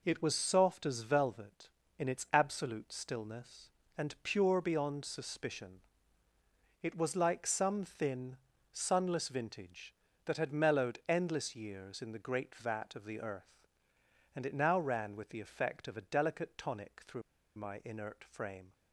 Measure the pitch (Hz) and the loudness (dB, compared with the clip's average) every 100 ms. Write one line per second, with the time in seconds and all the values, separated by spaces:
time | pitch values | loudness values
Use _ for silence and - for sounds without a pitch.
0 | 175 156 160 - - 185 185 - 151 120 | 0 0 0 0 4 6 6 4 -4 -4
1 | 113 143 135 107 104 _ - _ _ - | 4 4 4 0 -16 _ -20 _ _ -4
2 | 135 131 - 147 147 - 135 110 - - | -2 -2 4 6 6 0 -4 -4 -6 -10
3 | - 123 107 113 117 - - _ _ - | -6 -6 -6 -10 -12 -20 -20 _ _ -4
4 | 147 - - 208 190 185 175 156 143 143 | -4 -4 -2 4 6 4 2 2 0 -2
5 | - - - - 123 - 95 92 _ _ | -6 -8 -8 -6 -6 -6 -12 -16 _ _
6 | _ _ _ _ _ _ _ _ 165 165 | _ _ _ _ _ _ _ _ -8 0
7 | 160 185 170 175 - - 190 202 185 - | 0 4 2 2 -2 2 2 0 -4 -2
8 | 147 127 127 127 _ _ _ - - 180 | -2 -2 -6 -12 _ _ _ -6 2 4
9 | 185 170 - 131 113 - 90 87 - _ | 4 0 0 -2 -4 -8 -14 -16 -18 _
10 | _ _ - 151 156 147 156 147 123 113 | _ _ -4 0 0 4 6 6 2 -2
11 | - 170 180 156 - 117 107 98 95 95 | 2 2 2 -2 -4 -6 -8 -8 -10 -10
12 | 113 110 98 127 - - 117 110 - 117 | -8 -8 -2 -2 -2 -6 -2 -2 -4 -10
13 | 104 110 110 98 - _ _ _ _ _ | -8 -6 -6 -8 -12 _ _ _ _ _
14 | _ _ _ 139 131 143 151 180 143 117 | _ _ _ -8 -6 0 2 4 2 -2
15 | 107 104 104 113 101 - 127 - - 107 | -2 -8 -10 -10 -10 -2 -2 -2 -10 -10
16 | - 143 160 - 165 - - 110 104 - | -2 0 0 -2 -10 -6 -6 -6 -10 -16
17 | - 123 - _ _ 107 104 101 - 110 | -12 -12 -12 _ _ -10 -8 -8 -10 -8
18 | 104 - - - 107 95 92 _ _ | -8 -10 -18 -8 -8 -8 -18 _ _